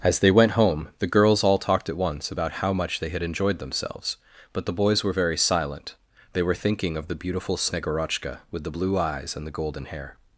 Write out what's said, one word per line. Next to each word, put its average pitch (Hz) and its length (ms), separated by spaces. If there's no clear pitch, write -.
As 90 160
they 98 120
went 107 220
home, 85 440
the - 80
girls 104 380
all 98 160
talked - 280
at 80 100
once 80 340
about 82 220
how 98 200
much 87 260
they 82 100
had 82 120
enjoyed 85 380
themselves, - 580
but 92 140
the 90 80
boys 104 300
were 98 100
very 82 240
silent; 73 580
they 92 80
were 87 140
thinking 98 420
of 78 100
the 85 80
beautiful 90 400
Snegorotchka 80 840
with 85 140
the 78 80
blue 92 280
eyes 76 380
and 73 100
the 78 60
golden 76 340
hair. 69 340